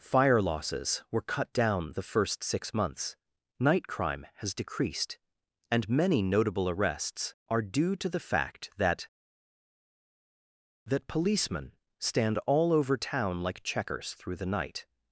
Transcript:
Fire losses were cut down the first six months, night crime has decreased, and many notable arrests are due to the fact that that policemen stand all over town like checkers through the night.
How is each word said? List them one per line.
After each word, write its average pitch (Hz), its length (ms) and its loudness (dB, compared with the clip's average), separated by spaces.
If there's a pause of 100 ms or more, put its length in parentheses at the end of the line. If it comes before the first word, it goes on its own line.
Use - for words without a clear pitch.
Fire 131 400 6
losses 78 720 -2
were 113 100 0
cut - 320 -6
down 98 380 2
the 95 100 -4
first - 420 0
six - 300 -4
months, 95 420 -4 (440)
night 147 260 2
crime 73 400 -4 (120)
has - 180 -8
decreased, - 640 -6 (500)
and 117 180 2
many 139 360 2
notable 95 440 2
arrests 87 680 -2 (140)
are 117 140 0
due 151 340 0
to 185 120 -6
the 170 120 -2
fact - 560 -4
that 90 320 0 (1800)
that 135 220 -2
policemen 160 640 -2 (260)
stand 110 480 0
all 160 260 4
over 139 240 4
town 98 460 -2
like 90 220 -4
checkers - 500 -6
through 90 220 -8
the 92 100 -4
night. 92 400 -4 (260)